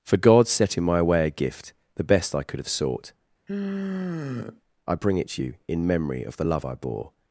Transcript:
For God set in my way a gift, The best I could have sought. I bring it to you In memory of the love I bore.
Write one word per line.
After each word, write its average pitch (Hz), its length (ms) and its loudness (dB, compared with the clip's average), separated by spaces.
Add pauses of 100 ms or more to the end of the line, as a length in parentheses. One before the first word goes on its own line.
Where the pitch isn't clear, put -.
For - 140 2
God 113 300 8
set - 300 0
in 87 60 0
my 87 180 2
way 85 240 4
a 78 40 0
gift, - 440 -6 (220)
The - 80 -4
best 92 300 2
I 71 100 -2
could - 160 -10
have 67 80 -10
sought. - 440 -4 (1800)
I 85 80 0
bring 92 240 0
it 73 120 -4
to - 120 -6
you 64 140 -4 (140)
In 85 200 0
memory 76 360 0
of 52 120 -12
the 80 80 -4
love 78 240 0
I 64 80 -8
bore. 58 380 -8 (200)